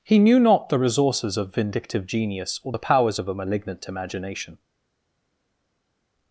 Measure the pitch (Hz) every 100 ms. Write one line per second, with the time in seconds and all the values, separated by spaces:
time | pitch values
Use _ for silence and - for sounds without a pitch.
0 | - 214 208 254 233 190 - 135 127 120
1 | 139 123 110 98 95 127 104 98 - 113
2 | 92 113 107 95 92 - 135 113 - 139
3 | 117 104 95 98 95 101 101 92 - 95
4 | 92 95 95 95 - 82 _ _ _ _
5 | _ _ _ _ _ _ _ _ _ _
6 | _ _ _